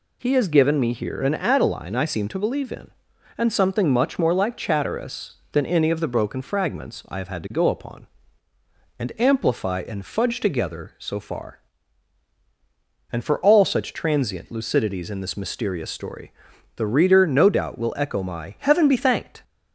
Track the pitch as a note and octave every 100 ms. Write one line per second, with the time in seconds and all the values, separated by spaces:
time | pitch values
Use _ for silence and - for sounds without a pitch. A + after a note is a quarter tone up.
0 | _ _ A#3+ C4 G3 D3 C3+ D3+ A#2+ A#2+
1 | F2+ E2 C#3 D3+ G3+ C4+ C#3+ E2+ D#2+ A#2
2 | D3+ - G2+ F#3+ G#3+ C#4+ B3+ - - _
3 | _ _ _ - A#3 - F#3+ F#3+ F3 B2
4 | D3 - E3 F#3 G#3+ - - D3+ C3+ D#2+
5 | C3+ - - - _ D3 C#3+ E3+ D#3+ D#3+
6 | D#3 A#2+ G#2+ C3 - G3+ F3 F2+ C2 -
7 | - F#2+ F#2 F#2 F2+ C#3 E3+ F2+ - -
8 | - _ _ _ _ _ _ _ _ _
9 | A#2 - B3 C#4 D#3 - F#2 F2+ - G#2
10 | - - A#3 A#3 G3+ C3 F#2 E2 D#2+ _
11 | - G#2 - A#1+ - - _ _ _ _
12 | _ _ _ _ _ _ _ _ _ _
13 | _ A#2 - D3 G3 G#3+ E3+ A2+ - -
14 | D#3+ D3 A#2 F#2 - A2+ - C#3 G#2+ F#2+
15 | F2 G2 F#2 - G2 - G#2 F2 D#2 -
16 | G2 - D2+ _ - - _ - G#2+ B2+
17 | F3+ F#3+ F3+ C3 G3 C3 D#2+ - A#2 -
18 | C#3+ G2+ F#2 E2+ D#2+ - - D#4+ D4 B3+
19 | C4 A#3 - - _ _ _